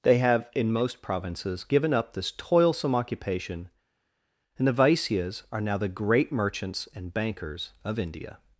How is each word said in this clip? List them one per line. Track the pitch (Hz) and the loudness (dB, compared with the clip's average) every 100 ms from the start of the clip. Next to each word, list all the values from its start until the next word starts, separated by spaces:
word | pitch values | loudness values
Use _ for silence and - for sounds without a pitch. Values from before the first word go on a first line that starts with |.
They | 135 123 | 6 4
have | 127 120 - | 6 2 2
in | 139 113 | -2 0
most | 113 123 - | 0 -2 -4
provinces | - 92 92 85 98 92 | -6 -6 -4 -6 -6 -6
given | - 139 156 | 0 2 2
up | 127 - | 0 -2
this | - - | -6 -8
toilsome | - - 170 170 156 143 | -8 2 4 4 2 0
occupation, | 123 117 113 - 92 - 85 87 _ _ _ _ _ _ _ _ - | 0 -2 -6 -4 -4 -4 -8 -10 _ _ _ _ _ _ _ _ -2
and | 135 | 0
the | |
Vaisyas | 127 135 160 - 101 87 - - | 4 4 4 0 -2 -2 -8 -8
are | 110 | -4
now | 104 101 | -2 -2
the | 101 | -2
great | 92 104 117 156 | -2 2 2 2
merchants | 127 101 - 95 92 - | 0 -2 -2 -8 -8 -12
and | - 90 | -12 -6
bankers | 110 110 104 80 76 - _ | -2 -2 -4 -10 -10 -12 _
of | - 110 | -6 -4
India. | 87 78 - - _ | -4 -8 -14 -16 _